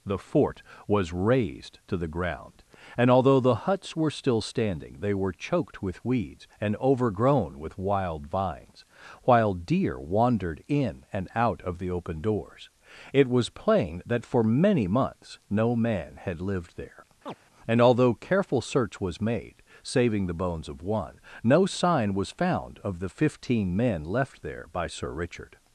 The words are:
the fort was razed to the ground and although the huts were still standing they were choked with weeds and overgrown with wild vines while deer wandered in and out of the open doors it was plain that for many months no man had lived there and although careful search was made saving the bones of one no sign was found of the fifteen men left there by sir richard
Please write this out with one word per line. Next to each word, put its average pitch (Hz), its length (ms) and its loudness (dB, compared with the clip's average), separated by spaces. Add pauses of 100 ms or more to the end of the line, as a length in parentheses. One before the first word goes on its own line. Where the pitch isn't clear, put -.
the 98 120 -2
fort - 460 0 (240)
was 98 260 2
razed 95 760 -2
to - 80 -4
the 85 120 -4
ground 82 560 -6 (340)
and 123 140 4
although 131 280 6
the 123 300 2
huts - 260 -4
were 160 140 0
still 120 320 0
standing 76 580 -4
they 101 140 -2
were 95 200 -2
choked - 500 -4
with 92 200 -6
weeds 113 440 -4 (120)
and 107 180 -2
overgrown 120 840 2
with - 180 -10
wild 92 480 -2
vines 80 580 -6 (400)
while 113 300 6
deer 90 460 -2
wandered 95 680 0
in 139 460 -2
and 95 220 -6
out 113 260 0
of 87 160 -6
the 90 140 -6
open 87 280 -6
doors 95 500 -6 (440)
it 135 160 4
was 123 200 2
plain 104 560 0
that 120 200 -2
for 120 180 2
many 135 440 4
months 101 500 -2 (120)
no 113 260 2
man 104 420 -2
had 87 240 -8
lived 92 360 -6
there - 280 -16 (600)
and 117 160 4
although 123 320 6
careful 180 480 -2
search - 400 -2
was 92 220 -4
made 104 400 -4 (200)
saving 107 440 2
the 87 80 -4
bones 82 340 -4
of 73 160 -12
one 95 360 -6 (220)
no 160 240 4
sign 143 480 0
was 98 160 -2
found 87 500 -4
of 92 200 -6
the 92 100 -6
fifteen 113 680 0
men 104 280 0
left 113 380 -4
there 65 300 -12
by 85 160 -4
sir - 240 -8
richard - 460 -8 (160)